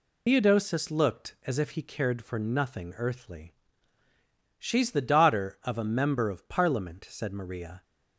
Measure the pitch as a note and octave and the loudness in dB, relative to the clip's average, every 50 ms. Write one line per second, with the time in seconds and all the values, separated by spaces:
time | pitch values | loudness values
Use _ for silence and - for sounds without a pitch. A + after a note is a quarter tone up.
0 | _ _ _ _ _ A#3+ C4 C4 G3+ G3+ G3+ G#3 G3+ - - D#3+ - - D#3 D#3 | _ _ _ _ _ 2 2 6 6 6 6 6 4 0 -4 -4 -4 -4 2 2
1 | D#3 D3 - - _ - - _ _ - B2 C3+ D3+ - - D#3 - - - - | 2 2 2 -2 _ -18 -18 _ _ -2 -2 -2 -2 -2 -4 -8 -8 -8 -4 0
2 | C#3+ B2+ B2 A#2+ - - A#2+ A2 G#2+ A2 A#2+ C#3+ C#3+ C3 - G2 F2 F2 - - | 0 0 0 -2 -6 -6 -6 -4 -2 -2 0 -2 -2 -2 -6 -10 -10 -10 -8 -4
3 | A#2+ B2 B2 - - - F2 D#2 D#2 E2+ _ _ _ _ _ _ _ _ _ _ | -4 -4 -4 -6 -12 -14 -14 -14 -14 -18 _ _ _ _ _ _ _ _ _ _
4 | _ _ _ _ _ _ _ _ _ _ _ _ - - - B3 B3+ A3+ - C#3+ | _ _ _ _ _ _ _ _ _ _ _ _ -6 0 0 0 0 2 0 -2
5 | C3 A#2+ C#3+ D3+ E3 D#3 A#2 G2+ G2 F#2+ - _ - B2 A2 A2+ G#2+ G#2+ A2+ B2+ | 0 4 4 6 6 6 4 2 -2 -4 -8 _ -8 -6 -4 -2 -2 -2 0 0
6 | C#3 D3 C#3+ A#2+ A2+ G#2 F#2+ - _ _ - - F3+ E3+ C#3 A2 F#2+ E2+ F2+ F#2 | 0 0 0 0 0 -2 -2 -6 _ _ 0 0 2 2 2 0 -4 -6 -12 -14
7 | - - - - A2 G2+ G2+ G2+ F#2+ F2+ F#2 F2+ F2 E2+ F#2 F#2 _ _ _ _ | -18 -18 -10 -8 -6 -6 -6 -8 -8 -8 -8 -8 -8 -10 -14 -18 _ _ _ _
8 | _ _ _ | _ _ _